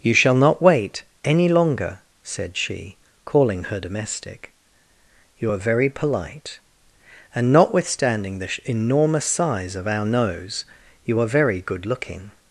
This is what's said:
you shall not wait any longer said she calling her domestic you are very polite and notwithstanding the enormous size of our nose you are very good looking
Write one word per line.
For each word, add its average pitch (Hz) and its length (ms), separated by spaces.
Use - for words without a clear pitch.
you 117 120
shall 127 200
not 139 260
wait 151 420
any 165 240
longer 143 520
said 87 340
she 95 400
calling 107 420
her 101 160
domestic - 760
you 110 140
are 104 60
very 117 340
polite 131 680
and 123 180
notwithstanding 123 880
the 92 120
enormous 143 600
size 98 500
of 95 140
our 107 180
nose 107 580
you 113 160
are 117 80
very 117 360
good 92 240
looking 101 440